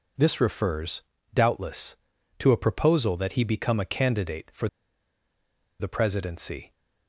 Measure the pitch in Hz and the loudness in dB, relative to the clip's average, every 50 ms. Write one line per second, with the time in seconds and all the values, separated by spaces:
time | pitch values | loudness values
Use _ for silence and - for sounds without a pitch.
0 | _ _ _ - 143 160 - - 127 107 - - 107 92 78 78 80 80 - - | _ _ _ 2 2 2 4 2 2 0 2 0 -2 -2 -2 -4 -6 -6 -8 -8
1 | _ _ _ _ _ _ - - 85 85 - - 92 78 - - - - - _ | _ _ _ _ _ _ 2 2 4 4 2 -2 -8 -8 -6 -6 -6 -6 -8 _
2 | _ _ _ _ _ _ _ _ - 139 120 - - 113 - - - 156 170 156 | _ _ _ _ _ _ _ _ 4 4 4 4 2 -2 0 2 2 2 4 4
3 | 117 107 90 87 95 95 - 131 117 101 107 - - - 117 107 95 - - - | 0 -2 -2 -2 -4 -2 0 -2 0 0 -2 -2 0 0 0 0 -2 -4 -2 0
4 | 135 127 120 104 95 85 78 80 - - _ - 117 104 _ _ _ _ _ _ | 0 0 0 0 -2 -4 -6 -8 -10 -16 _ -4 -4 -4 _ _ _ _ _ _
5 | _ _ _ _ _ _ _ _ _ _ _ _ _ _ _ _ 104 92 - - | _ _ _ _ _ _ _ _ _ _ _ _ _ _ _ _ -8 -6 0 0
6 | 113 107 95 101 92 87 85 - - - 80 - - _ _ _ _ _ _ _ | 0 0 0 -2 -4 -4 -6 -6 -6 -6 -6 -10 -12 _ _ _ _ _ _ _
7 | _ | _